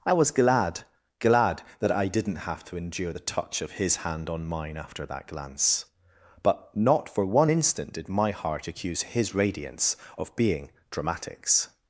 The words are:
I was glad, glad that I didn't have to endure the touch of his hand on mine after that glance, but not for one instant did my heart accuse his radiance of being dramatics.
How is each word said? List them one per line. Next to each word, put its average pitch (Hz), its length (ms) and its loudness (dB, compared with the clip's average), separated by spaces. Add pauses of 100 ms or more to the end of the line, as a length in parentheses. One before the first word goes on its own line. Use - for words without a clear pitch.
I 185 100 2
was 165 180 4
glad, 123 520 4 (360)
glad 117 420 4 (160)
that 101 140 0
I 98 160 0
didn't 95 400 -2
have 82 180 -6
to - 120 -10
endure 85 360 -6
the - 160 -8
touch - 340 -4
of 78 100 -8
his - 260 0
hand 80 320 -6
on 82 160 -4
mine 78 320 -6
after 73 280 -10
that 71 220 -10
glance, 69 560 -2 (580)
but - 320 2
not 120 360 4
for 98 160 0
one 139 260 4
instant 156 460 0
did 80 160 -10
my 104 220 2
heart 78 360 -4
accuse - 460 -6
his 110 200 0
radiance 92 600 -2 (220)
of - 180 -8
being 82 360 0 (200)
dramatics. - 760 -2 (200)